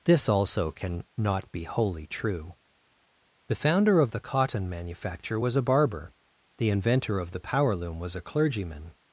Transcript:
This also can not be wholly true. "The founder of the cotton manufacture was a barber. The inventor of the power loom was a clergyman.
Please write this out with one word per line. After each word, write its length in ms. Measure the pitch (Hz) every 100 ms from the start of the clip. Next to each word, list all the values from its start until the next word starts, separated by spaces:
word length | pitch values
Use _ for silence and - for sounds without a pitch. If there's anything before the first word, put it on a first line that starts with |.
This 220 | - 170 -
also 440 | 101 101 - 80
can 320 | - 92 87 -
not 360 | - 104 95 -
be 140 | -
wholly 420 | 80 - 107 82 78
true. 480 | - 110 90 82 - _ _ _ _ _ _ _ _
"The 160 | - -
founder 380 | 147 180 208 180
of 100 | 131
the 100 | 110
cotton 480 | - 135 131 107 92
manufacture 720 | 85 87 82 98 85 - 110
was 200 | 123 131
a 100 | 123
barber. 460 | 135 143 82 73 _ _ _ _ _
The 120 | 113
inventor 500 | 101 113 127 - 98
of 140 | 87
the 80 | 95
power 340 | - 135 139
loom 240 | 92 87 80
was 160 | 87
a 60 | 90
clergyman. 720 | - 147 156 110 85 76 80 - _